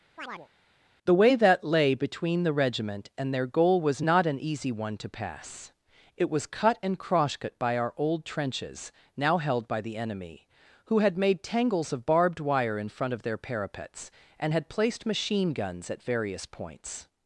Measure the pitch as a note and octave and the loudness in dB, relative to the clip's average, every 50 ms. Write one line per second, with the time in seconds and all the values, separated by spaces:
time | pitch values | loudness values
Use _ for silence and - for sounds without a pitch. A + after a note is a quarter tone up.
0 | _ _ _ E4 C#4+ C4 A3 E3+ - _ _ _ _ _ _ _ _ _ _ _ | _ _ _ -14 -14 -12 -12 -14 -16 _ _ _ _ _ _ _ _ _ _ _
1 | _ - F3+ F3+ G#3 B3 C4+ A#3 A3+ F#3+ F3+ - - D#3 D#3+ D#3+ D3 C#3 C3+ - | _ 4 6 8 8 8 8 8 8 6 6 6 2 2 4 4 6 4 4 2
2 | C#3+ C#3 - - F3+ E3+ E3+ F3 F3 E3 D3 D3 C#3 B2+ A#2 - A2 G#2 G2+ G2+ | 0 -4 -4 -4 -2 0 2 2 2 2 2 2 2 2 0 -2 -4 -4 -6 -8
3 | - - _ - C3+ C3+ C3+ C3 C3 B2+ - D#3+ E3 F3+ F#3+ F3+ D#3+ D3 C#3 - | -12 -12 _ -6 -4 -2 -2 -2 -2 0 2 4 4 6 4 4 2 0 0 2
4 | D#3 D#3+ E3 F3+ F3 D#3+ C#3+ B2+ C3+ D#3 D#3 C3+ - C3 A#2 G#2+ G#2+ G#2+ G#2+ G2+ | 2 4 4 4 4 2 -2 -2 -4 -6 -6 -4 -4 -4 -4 -4 -4 -6 -6 -8
5 | - G#2+ - - A2 F2+ D2+ D2 - - - - - - _ _ _ _ _ _ | -10 -12 -8 -8 -8 -8 -8 -12 -16 -16 -16 -18 -18 -20 _ _ _ _ _ _
6 | _ _ _ - F3+ - D#3 D3 - - - - - A3 A#3+ - - F#3+ F#3+ - | _ _ _ -4 -2 0 0 -4 -4 -4 -6 2 2 2 2 2 -2 -4 -4 -4
7 | - - F#3+ E3+ D3+ C3+ - - - A2 _ _ B2 A#2+ A#2+ A#2+ A#2 A#2 - - | -2 0 2 2 2 0 -2 -6 -10 -10 _ _ -2 -2 0 0 -2 -4 -2 -2
8 | D3 D#3 E3 D#3+ D#3 - - D#3+ D3 C3+ - - - D2 C2+ - - - _ _ | -2 -2 -2 -4 -6 -8 -6 -4 -4 -4 -4 -6 -10 -10 -12 -14 -16 -18 _ _
9 | _ _ _ - C#3 D3+ E3+ F3+ D3 D3+ B2+ A#2+ A2+ - A#2+ A2 G2+ A2+ G#2+ G#2+ | _ _ _ -2 0 2 2 2 2 0 0 0 0 -2 -6 -4 -4 -6 -6 -6
10 | A#2 A2+ G#2 F#2+ F2+ E2+ D#2 - _ _ _ _ _ _ _ _ _ - A3 G#3+ | -6 -6 -6 -8 -10 -12 -16 -20 _ _ _ _ _ _ _ _ _ 0 2 2
11 | G#3 G3+ E3+ F3+ G3 G3 G3 D#3+ - - - A#3 B3 B3 G3+ E3+ D3+ - D3 B2 | 2 2 2 2 2 2 0 0 -4 -4 0 0 2 2 0 0 -2 -2 -6 -4
12 | A#2 - D#3 E3+ F3 F3+ E3 - D3+ C#3+ C#3+ C3+ B2 A2+ G#2+ G#2+ G#2+ G#2 - - | 0 2 4 4 4 2 0 -2 -2 0 0 2 2 0 -2 -4 -4 -6 -6 -4
13 | C3+ B2+ B2 G#2+ - A#2 A2 G2+ - - B2+ A2 G2 F#2 - - E2+ - _ - | -4 -4 -4 -4 -4 -6 -6 -6 -6 -6 -4 -4 -4 -6 -8 -12 -14 -14 _ -18
14 | - - _ - _ _ _ _ D3+ D#3 D#3 E3 D3+ _ - - G#3+ A#3+ A3+ - | -18 -18 _ -20 _ _ _ _ -2 0 0 -2 -2 _ -2 0 0 0 0 -4
15 | - A3 G#3 - - - G#3+ G3+ F#3+ F3 C3+ A#2 G#2 F#2+ F2 F2 F2 - - - | -4 -4 -4 -2 -2 -2 0 0 0 0 0 -2 -4 -4 -6 -8 -8 -10 -10 -8
16 | _ - B2 A#2 A2 G2+ F#2 F2 - _ - - G2 E2 D2+ - - - - - | _ -4 -2 -2 -2 -4 -6 -8 -10 _ -12 -12 -12 -12 -12 -16 -16 -14 -14 -14
17 | - _ _ _ _ | -16 _ _ _ _